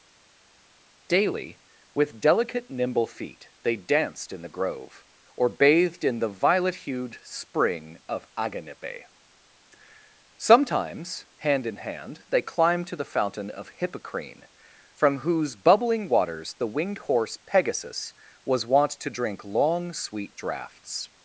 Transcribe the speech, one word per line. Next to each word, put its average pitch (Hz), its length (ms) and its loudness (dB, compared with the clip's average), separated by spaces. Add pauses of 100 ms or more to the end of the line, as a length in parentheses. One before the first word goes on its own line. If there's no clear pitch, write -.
(1080)
Daily, 143 520 -2 (340)
with 143 260 0
delicate 202 500 2
nimble 123 360 0
feet - 420 -14 (160)
they 117 140 0
danced 104 560 -2
in 85 80 -10
the 82 80 -12
Grove, 80 560 -6 (320)
or 123 100 4
bathed 160 560 4
in 120 160 0
the 110 80 0
violet 175 560 0
hued 123 400 -6
spring 82 760 -4 (100)
of 104 260 -6
Aganippe. 82 680 -8 (1300)
Sometimes, 156 920 2 (120)
hand 139 280 0
in 104 120 -4
hand, 95 500 -10
they 127 140 2
climbed 175 460 0
to - 80 -10
the 147 100 -6
Fountain 104 440 -4
of - 280 -12
Hippocrene, - 680 -8 (480)
from 143 240 4
whose 156 340 0
bubbling 208 540 4
waters 82 460 2
the 123 120 -2
winged 165 320 -4
horse 117 400 0
Pegasus - 760 -2 (320)
was 127 220 0
wont 135 240 4
to - 200 -8
drink 110 340 -4
long 160 480 0
sweet 104 420 -8
draughts. - 760 -8 (140)